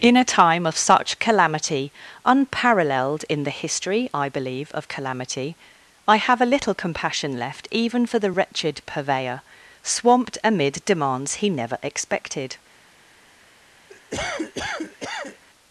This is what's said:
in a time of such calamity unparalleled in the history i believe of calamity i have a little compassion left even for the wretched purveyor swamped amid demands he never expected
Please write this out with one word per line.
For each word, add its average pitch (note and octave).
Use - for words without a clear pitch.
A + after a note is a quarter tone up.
in A#3+
a B3+
time E3+
of D#3+
such -
calamity D#3
unparalleled E3
in D3
the C#3
history G3+
i C#3+
believe C3
of -
calamity C3
i G#3
have A#3
a B3
little C4+
compassion D#3
left B2
even A#3
for A#3
the G3+
wretched F3+
purveyor C3+
swamped A#3+
amid E3
demands C#3
he G#3
never B2
expected -